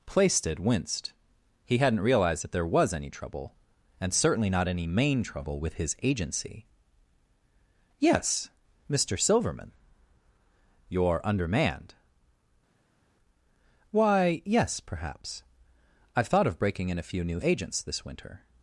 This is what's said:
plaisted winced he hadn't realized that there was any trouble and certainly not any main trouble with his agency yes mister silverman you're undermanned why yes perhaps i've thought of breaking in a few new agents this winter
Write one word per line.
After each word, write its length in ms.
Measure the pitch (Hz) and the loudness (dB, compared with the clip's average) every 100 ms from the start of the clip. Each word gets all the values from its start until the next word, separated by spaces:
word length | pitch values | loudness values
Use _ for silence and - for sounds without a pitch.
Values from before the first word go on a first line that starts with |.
plaisted 540 | - - 190 - 82 78 | 0 2 4 2 -2 -2
winced 540 | 95 90 - - - _ _ _ _ _ | 0 0 -2 -8 -10 _ _ _ _ _
he 120 | _ 123 | _ 2
hadn't 240 | 135 110 | 4 2
realized 420 | 104 127 87 80 | 4 4 4 0
that 80 | - | -4
there 140 | 92 | -2
was 280 | 85 135 135 | 0 2 2
any 160 | 82 71 | -2 -8
trouble 460 | - - 71 67 _ _ _ _ _ | -12 -10 -10 -10 _ _ _ _ _
and 140 | 92 | -2
certainly 360 | - 156 135 101 | 2 2 2 2
not 180 | 92 90 | 2 0
any 200 | 87 85 | -2 -2
main 360 | 90 143 135 | 0 2 0
trouble 360 | 98 73 71 71 | -2 -6 -6 -4
with 160 | 78 | -4
his 200 | - 80 - | -4 -6 -2
agency 640 | 131 135 80 - - 113 _ _ _ _ _ _ _ _ _ _ _ _ _ _ | -2 -2 -4 -6 -10 -16 _ _ _ _ _ _ _ _ _ _ _ _ _ _
yes 500 | 311 - - - - _ _ _ - | 4 4 2 -4 -6 _ _ _ -4
mister 260 | 143 - | -2 -2
silverman 560 | - - 226 147 65 - _ _ _ _ _ _ _ _ _ _ _ _ | 0 2 2 2 -6 -14 _ _ _ _ _ _ _ _ _ _ _ _
you're 320 | 90 90 82 | 0 2 2
undermanned 680 | 104 104 82 113 131 - - - _ _ _ _ _ _ _ _ _ _ _ _ _ _ _ _ _ _ _ | 0 0 0 2 0 -2 -14 -20 _ _ _ _ _ _ _ _ _ _ _ _ _ _ _ _ _ _ _
why 520 | 208 214 196 180 165 - | 2 4 4 4 0 0
yes 340 | 226 - - | 2 2 -4
perhaps 640 | - 80 80 - - - _ _ _ _ _ _ _ - | -8 -8 -8 -10 -14 -14 _ _ _ _ _ _ _ -4
i've 120 | 113 | 2
thought 200 | 190 160 | 2 2
of 120 | 82 | 0
breaking 300 | 104 - 90 | -2 0 -4
in 100 | 87 | -4
a 100 | - | -4
few 140 | 95 | -4
new 160 | 85 85 | -2 -2
agents 400 | 160 180 87 - | 0 0 -2 -8
this 240 | - - - | -6 -10 -10
winter 380 | 69 - 92 _ _ | -14 -16 -20 _ _